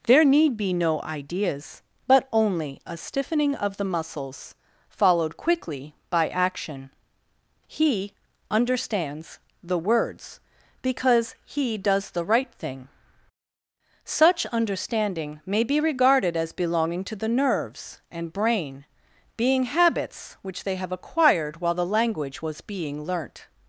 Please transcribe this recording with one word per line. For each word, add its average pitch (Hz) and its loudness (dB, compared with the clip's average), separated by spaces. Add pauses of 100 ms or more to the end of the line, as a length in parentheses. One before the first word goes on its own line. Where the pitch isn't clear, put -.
There 294 8
need 285 4
be 196 0
no" 170 2
ideas," 156 -4 (240)
but 262 6
only 180 0
a 165 -8
stiffening 285 -2
of 202 -4
the 202 -2
muscles, 160 -6 (340)
followed 170 2
quickly 151 -2 (140)
by 165 2
action. 156 -4 (800)
He" 214 -2 (360)
understands" 208 -2 (260)
the 175 -2
words, 170 -2 (420)
because 247 2 (100)
he 247 -2
does 196 0
the 170 -4
right 233 0
thing. 135 -10 (1120)
Such" - 2 (120)
understanding" 196 -2
may 208 0
be 277 0
regarded 254 2
as 165 -2
belonging 170 0
to 220 -8
the 220 -4
nerves 226 -2 (100)
and 165 -8
brain, 185 -2 (520)
being 262 2
habits 254 -2
which 190 -8
they 190 -2
have 180 -6
acquired 180 0
while 170 2
the 175 0
language 190 -2
was 156 -6
being 151 -6
learnt. 165 -6 (180)